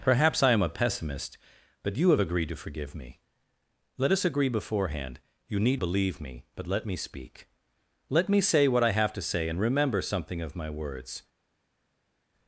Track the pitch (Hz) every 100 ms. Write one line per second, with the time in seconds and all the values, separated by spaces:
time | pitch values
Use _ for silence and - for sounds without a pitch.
0 | - 123 156 - 135 113 87 - 120 -
1 | 76 69 - - _ - _ _ 101 101
2 | 180 135 87 85 80 80 82 76 71 76
3 | 62 - _ _ _ _ _ _ _ -
4 | 139 185 175 135 135 113 - 107 92 71
5 | 67 62 _ _ _ 101 113 135 87 98
6 | 95 82 69 64 - - 85 101 107 90
7 | - 67 64 - - _ _ _ _ _
8 | _ 147 196 202 180 151 143 123 117 101
9 | 107 - - 87 82 82 110 139 147 101
10 | - 95 78 85 80 82 78 76 73 65
11 | - - _ _ _ _ _ _ _ _
12 | _ _ _ _